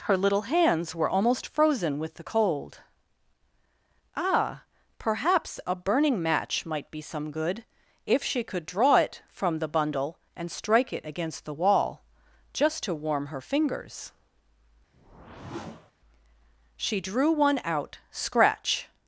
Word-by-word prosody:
Her 195 -3 +4
little 200 +2 +2
hands 200 - +2
were 160 -1 +1
almost 235 +7 +2
frozen 255 - +2
with 160 +1 -6
the 165 - -14
cold. 175 - -1 1.4
Ah! - - 0 0.3
perhaps 290 - 0
a 180 - -1
burning 230 - +2
match 160 0 0
might 155 -3 -5
be 155 0 -9
some 150 0 -7
good, 170 +9 -4 0.4
if 280 - +2
she 245 -4 -1
could 180 -7 -6
draw 240 +10 +5
it - - 0
from 175 -4 -2
the 160 0 -3
bundle 150 -1 -1 0.2
and 170 -2 -7
strike 230 +8 +2
it - - -5
against 160 +1 -6
the 150 - -6
wall, 190 +7 +2 0.5
just 310 +2 +1
to 185 - -1
warm 150 -2 -3
her 135 -3 -8
fingers. 285 - -3 2.6
She 200 - -1
drew 240 - +1
one 290 -4 +4
out 155 -4 -3
"scratch!" - - +2
180 Hz, 130 wpm, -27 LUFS, 155-245 Hz, 2.6 s, draw